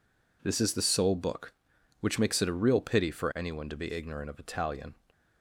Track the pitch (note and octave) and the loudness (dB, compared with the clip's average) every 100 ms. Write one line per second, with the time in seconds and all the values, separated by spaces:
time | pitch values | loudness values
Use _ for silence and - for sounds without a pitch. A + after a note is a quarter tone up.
0 | _ _ _ _ - - A2 - - - | _ _ _ _ -4 0 0 2 0 4
1 | F#2+ F#2 F2 - - _ _ _ _ _ | 4 2 -2 -6 -14 _ _ _ _ _
2 | G#2 - G#2+ - F2+ F2 A#2 A#2 - A2 | -2 2 2 2 0 4 4 4 4 2
3 | E2+ - E2+ - F2 D#2 D2+ D2+ E2 E2+ | 2 -2 -4 -2 -4 -4 -6 -6 -4 -4
4 | E2 D2 D2 C#2+ D#2+ - D#2 C#2 D2 - | -6 -6 -6 -10 -8 -4 -2 -4 -10 -14
5 | _ _ _ _ | _ _ _ _